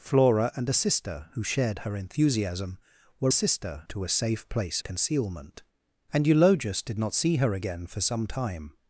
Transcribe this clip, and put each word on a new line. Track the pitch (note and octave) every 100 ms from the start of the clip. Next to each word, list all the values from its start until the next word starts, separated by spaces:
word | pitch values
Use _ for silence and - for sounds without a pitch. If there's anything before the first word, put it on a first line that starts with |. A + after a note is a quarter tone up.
Flora | - C3+ C3 G#2+ A#2
and | - B2
a |
sister | C3 G#3 - G#2 D2+ D2
who | -
shared | - - A#2+ G2+
her | G#2+
enthusiasm | G2+ F#2+ - D3+ A#2 F#2+ F2+ F#2 F#2 _ _ _ _
were | C3
sister | - G#3+ - G2 D2 -
to | G2+
a | F#2
safe | - A2+ A2+ -
place | A#2 F2+ -
concealment, | - F#2 - D3+ G#2 E2+ C#2+ - _ _ _ _ _
and | D3+
Eulogius | D3 D#3 F3+ G3 G#2+ F#2
did | - A2
not | A2
see | - E3
her | D#3 B2+
again | F#2+ G2 F2
for | F2 -
some | - A2+
time. | A2 - A#2+ E2+ D2 -